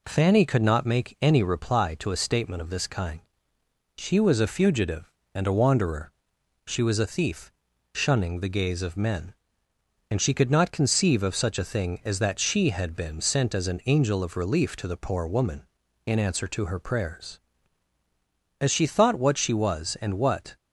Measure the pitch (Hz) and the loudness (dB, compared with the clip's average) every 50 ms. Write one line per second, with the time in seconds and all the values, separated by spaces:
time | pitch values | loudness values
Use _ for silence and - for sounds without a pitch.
0 | _ - - - 156 180 208 220 180 - - 123 110 107 110 120 - 117 117 123 | _ -2 0 2 4 6 6 6 4 4 2 2 4 4 4 2 2 0 0 0
1 | 120 - - _ 131 151 165 131 98 90 90 82 - - 123 117 101 80 80 - | -2 -4 -6 _ 2 4 6 4 4 2 0 -2 -2 0 2 2 2 0 -4 -6
2 | - 104 92 - - - 127 120 113 92 90 87 85 85 92 90 - - - - | -4 -4 -2 -2 -2 -2 -2 -2 -2 -4 -8 -8 -8 -6 -6 -6 -6 -6 -6 -6
3 | 95 85 78 82 _ _ _ _ _ _ _ _ _ _ _ _ _ _ _ - | -6 -6 -8 -12 _ _ _ _ _ _ _ _ _ _ _ _ _ _ _ -14
4 | - - 175 202 220 196 135 110 110 104 - - 190 202 165 120 95 85 80 80 | -4 0 2 4 4 4 4 4 2 0 2 2 2 4 4 2 0 -2 -2 -8
5 | - _ _ _ _ _ _ 98 98 98 95 104 120 135 139 120 98 82 80 76 | -10 _ _ _ _ _ _ -2 0 0 2 4 4 4 4 4 2 0 -2 -6
6 | 78 - _ _ _ _ _ _ _ _ _ _ _ - - - 120 113 107 104 | -10 -14 _ _ _ _ _ _ _ _ _ _ _ -8 -2 0 0 2 2 0
7 | 110 - - - 170 110 - - - - _ _ _ _ _ _ _ _ _ - | -2 -2 -2 -2 -2 -2 -4 -8 -16 -20 _ _ _ _ _ _ _ _ _ -2
8 | - - 139 113 92 85 87 87 95 95 92 101 95 90 90 87 95 87 82 98 | 2 2 2 2 2 -2 -4 -4 -4 -2 -2 -2 -2 -2 -2 -2 -4 -6 -4 -2
9 | 104 113 107 82 80 95 - _ _ _ _ _ _ _ _ _ _ _ _ _ | -2 -2 -2 -4 -8 -12 -18 _ _ _ _ _ _ _ _ _ _ _ _ _
10 | _ _ 110 101 - - 135 - 139 120 143 156 175 - - - 147 123 - - | _ _ -2 0 0 0 2 2 2 4 4 2 2 0 0 0 0 2 2 2
11 | - 185 135 104 101 95 - - - 113 - - 92 - - 110 92 87 90 - | 4 4 2 2 2 -2 -2 0 -2 -2 -2 -4 -6 -4 -2 -4 -2 -2 -6 -6
12 | _ 110 101 92 110 101 92 - - - - 208 190 139 92 87 90 85 82 - | _ -6 -2 0 -2 -2 0 -2 -4 0 0 2 0 0 0 -2 -6 -6 -6 -8
13 | 85 78 80 80 - - - 143 127 113 - 98 90 92 90 92 _ 123 143 156 | -8 -8 -8 -4 -4 -2 0 0 0 0 -2 -2 -2 -2 -4 -2 _ 2 4 4
14 | 139 107 104 95 92 85 - 90 87 92 127 180 143 - - - - 90 92 - | 4 2 2 -2 -2 -4 -4 -4 -2 0 0 0 0 -2 -4 -8 -6 -6 -6 -6
15 | - - 98 90 85 80 92 123 131 98 78 73 - _ _ _ _ _ _ _ | -4 -4 -4 -2 -2 -2 0 0 0 -2 -4 -8 -14 _ _ _ _ _ _ _
16 | _ 110 110 110 107 95 - - 101 95 - - 104 85 95 90 _ - 123 117 | _ -2 0 0 0 0 -2 -4 -6 -6 -4 -6 -4 -4 -6 -8 _ -4 -4 -2
17 | 95 80 80 - - - - _ _ _ _ _ _ _ _ _ _ _ _ _ | -4 -4 -8 -14 -18 -18 -20 _ _ _ _ _ _ _ _ _ _ _ _ _
18 | _ _ _ _ _ _ _ _ _ _ _ _ 139 139 - - 165 143 - - | _ _ _ _ _ _ _ _ _ _ _ _ -2 0 2 0 -2 0 4 4
19 | 214 247 233 127 123 139 143 - - - 117 107 107 101 85 78 80 - - - | 4 4 4 2 0 0 2 2 -2 0 0 0 0 -2 -2 -4 -6 -8 -8 -6
20 | 117 104 95 95 127 135 104 - _ - - _ _ _ | -4 -4 -2 0 0 0 0 -2 _ -16 -20 _ _ _